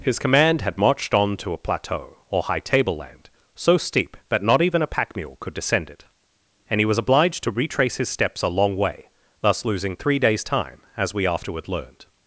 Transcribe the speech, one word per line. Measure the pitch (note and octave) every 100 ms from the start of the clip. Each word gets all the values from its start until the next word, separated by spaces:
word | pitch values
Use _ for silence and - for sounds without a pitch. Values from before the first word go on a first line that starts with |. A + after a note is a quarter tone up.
His | - A2+
command | C3+ C3+ D#3+ E3
had | G2 F#2
marched | G#2+ C#3 -
on | G#2 G2+ G2+
to | G2
a | E2
plateau | - E2+ - E2 C#2 - _
or | F#2+
high | - E2
tableland | - C3+ A2 D#2 C2+ - - _ _
so | - - F3
steep | - - F2 - _
that | G#2+
not | G#2 C3+
even | F3 E3
a | D#3
pack | - A#2
mule | G2+ D2+ C2+
could | -
descend | E2 - G#2+ D#2
it, | D2 - _ _ _ _ _ _
and | G#2+
he |
was | G#2+ G#2+
obliged | G2+ C3+ F3 -
to | -
retrace | G#2 D3 - B2+ -
his | B2
steps | - G2+ -
a | F#2
long | F2+ G2+
way, | F#2+ F#2+ - - _ _ _
thus | G#2+ G2
losing | A#2 G2 G2
three | F2+ D3 C#3+
days' | B2+ A2
time, | - C3+ C#2 B1 _
as | - F#2+
we | G#2
afterward | F#2 E2+ - E2 F2
learned. | F2+ B1+ _ - _